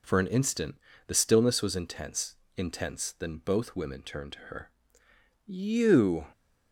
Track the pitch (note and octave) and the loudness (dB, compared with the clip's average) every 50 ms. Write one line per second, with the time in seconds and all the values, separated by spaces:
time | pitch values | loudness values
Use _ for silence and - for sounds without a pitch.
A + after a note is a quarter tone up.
0 | _ - G#2 F#2+ F#2+ F2+ G2+ C3 C3+ - - - D#2+ C#2 - _ _ - - - | _ 2 2 2 2 2 0 0 0 0 -2 -4 -6 -6 -8 _ _ -20 -20 -20
1 | _ - F2 - - - A2+ A2 A#2 B2 A#2 - - G2 F2+ F#2 F2 - - - | _ -4 -2 -2 4 6 6 6 6 4 0 0 -4 -4 -4 -4 -6 -8 -10 -12
2 | D#2+ - - - - - - _ _ _ _ - F#2 E2+ - - F#2 D2+ C#2+ - | -12 -8 -8 -8 -8 -8 -12 _ _ _ _ -6 -6 -6 -4 -6 -6 -6 -6 -8
3 | - - - _ F2+ E2 D#2+ - _ - F#2+ G#2+ A2+ - - F#2 D#2+ C#2 C2+ C2+ | -10 -10 -8 _ -8 -8 -8 -8 _ 0 0 0 -2 -4 -8 -8 -6 -6 -8 -12
4 | C2+ - - D2+ C#2+ C#2+ C#2 - - - - - - _ _ _ _ _ _ _ | -14 -12 -10 -10 -10 -10 -14 -16 -16 -14 -14 -14 -14 _ _ _ _ _ _ _
5 | _ _ _ _ _ _ _ _ _ - F#3+ F#3 G3 G#3 A3 A#3+ A#3 A3 F#3+ C3 | _ _ _ _ _ _ _ _ _ -14 -10 -8 -4 -2 0 2 6 8 8 8
6 | G#2 F#2+ E2+ D#2+ D2+ - _ _ _ _ _ _ _ _ | 8 6 2 -2 -6 -12 _ _ _ _ _ _ _ _